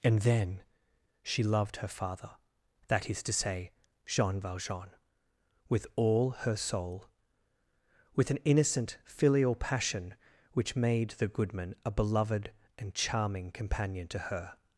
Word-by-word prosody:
And 110 -4 +6
then, 100 -5 +3 0.6
she - - 0
loved 105 -1 +1
her 105 - -5
father, 95 -2 -7 0.6
that - - +1
is - - -2
to - - -2
say, 90 -3 0 0.3
Jean 100 0 +1
Valjean, 90 0 -6 0.8
with - - +1
all 115 +3 +4
her 120 -3 -1
soul, 90 -3 -3 1.1
with 135 0 +4
an 140 - 0
innocent 145 -5 +4
filial 140 -5 +4
passion 105 -7 -1 0.4
which - - -1
made 115 -2 +2
the 110 +2 -1
goodman 95 -2 -3
a 115 - -1
beloved 110 +1 +1 0.3
and 100 -6 -9
charming 100 -5 0
companion 95 -4 -4
to - - -6
her. - - -6
105 Hz, 130 wpm, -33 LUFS, 95-115 Hz, 1.1 s, And